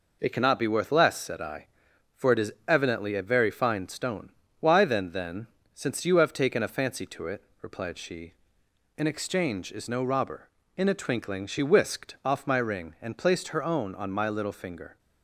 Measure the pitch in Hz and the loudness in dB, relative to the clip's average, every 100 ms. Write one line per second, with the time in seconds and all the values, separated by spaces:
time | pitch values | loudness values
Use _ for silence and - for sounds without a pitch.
0 | _ _ 131 - 131 127 113 107 98 151 | _ _ -4 2 2 2 2 2 2 6
1 | 143 - - 87 78 73 - _ _ _ | 4 4 -10 -8 -8 -10 -16 _ _ _
2 | _ _ 131 113 107 - - 156 135 110 | _ _ 2 4 0 -6 0 2 2 0
3 | 104 101 95 123 110 - 123 104 90 - | -2 -4 0 2 2 2 0 0 -6 -6
4 | 127 98 - _ _ _ 160 175 190 110 | -6 -6 -12 _ _ _ 6 6 6 2
5 | 92 92 85 92 117 _ _ - 143 - | 0 -4 -6 -8 -12 _ _ -6 -6 -2
6 | 170 180 151 - 131 123 104 - 131 - | 2 4 4 2 0 0 -2 -2 -4 -4
7 | 92 - 82 101 _ _ - - 90 82 | -12 -8 -8 -8 _ _ -14 -8 -8 -8
8 | - 85 82 _ _ _ _ _ _ - | -12 -12 -12 _ _ _ _ _ _ -2
9 | 151 - - 185 165 98 82 104 107 123 | -2 -2 -2 0 0 -2 -6 -10 -4 -2
10 | 127 135 120 73 - _ _ - 196 190 | 0 0 0 -6 -16 _ _ 0 0 0
11 | - 117 - 95 101 - 143 190 - - | -2 -2 -2 -6 -4 -2 6 6 4 -6
12 | - - 131 139 - 127 117 98 80 - | -12 -6 -2 -2 0 0 0 -4 -8 -10
13 | 117 110 180 180 - 160 143 160 101 90 | -10 0 2 2 -2 -4 -2 -2 -2 -6
14 | 98 101 107 107 104 95 95 85 76 - | -4 0 0 0 -4 -6 -12 -12 -14 -18
15 | _ _ | _ _